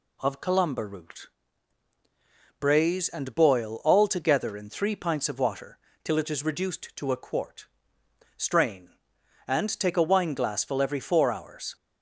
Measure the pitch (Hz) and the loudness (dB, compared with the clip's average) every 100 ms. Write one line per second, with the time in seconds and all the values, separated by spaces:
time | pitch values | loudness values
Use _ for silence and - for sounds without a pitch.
0 | _ _ 135 139 - 185 170 117 104 98 | _ _ -4 -2 0 2 2 -2 -6 -10
1 | 82 - - _ _ _ _ _ _ _ | -14 -20 -20 _ _ _ _ _ _ _
2 | _ _ _ _ _ _ 143 151 165 185 | _ _ _ _ _ _ 2 4 4 0
3 | 175 165 127 117 156 127 110 113 151 190 | -4 -6 -6 4 4 4 0 -2 4 6
4 | 208 180 160 139 117 104 104 - 214 208 | 4 2 2 2 2 -8 -10 -4 -4 -2
5 | 175 151 - 127 123 98 - - _ _ | -2 -2 -4 -2 -2 -2 -16 -20 _ _
6 | - 156 151 143 151 151 190 - - - | -2 0 0 -2 -4 -2 -4 -6 -14 -8
7 | 139 127 - 147 - - - _ _ _ | -4 -4 -2 -6 -6 -14 -20 _ _ _
8 | _ _ _ _ - 170 131 95 90 _ | _ _ _ _ 0 0 0 -4 -20 _
9 | _ _ _ _ - 135 208 - 185 175 | _ _ _ _ -4 -2 -2 -2 0 2
10 | 160 190 175 135 117 104 - 135 139 143 | 2 2 2 -2 -2 -4 -4 -2 -2 -2
11 | - 170 135 101 85 - - - _ _ | 0 2 2 -2 -12 -14 -14 -14 _ _